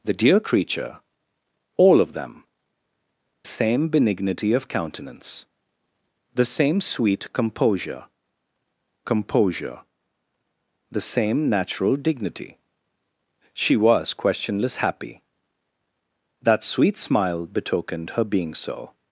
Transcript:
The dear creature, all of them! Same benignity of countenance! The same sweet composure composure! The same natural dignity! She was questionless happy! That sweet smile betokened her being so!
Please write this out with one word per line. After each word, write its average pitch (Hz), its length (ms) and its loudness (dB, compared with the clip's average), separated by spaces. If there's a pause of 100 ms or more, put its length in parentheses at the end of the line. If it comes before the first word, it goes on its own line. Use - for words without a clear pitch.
The 104 100 -2
dear 123 260 4
creature, 76 580 0 (800)
all 175 240 8
of 85 120 0
them! 65 320 -10 (960)
Same 123 460 -2
benignity 104 640 0
of 131 140 -2
countenance! - 800 -8 (880)
The 123 100 2
same 156 340 0
sweet - 520 -2
composure 104 720 -2 (1000)
composure! 101 760 0 (1120)
The 104 100 -2
same 123 480 0
natural 98 460 0
dignity! 135 640 -4 (960)
She - 220 0
was 107 360 4
questionless 104 680 -2
happy! - 440 -6 (1200)
That 113 220 2
sweet 196 320 2
smile 90 500 -2
betokened 87 720 -4
her 113 60 0
being 90 300 -2
so! - 400 -10 (180)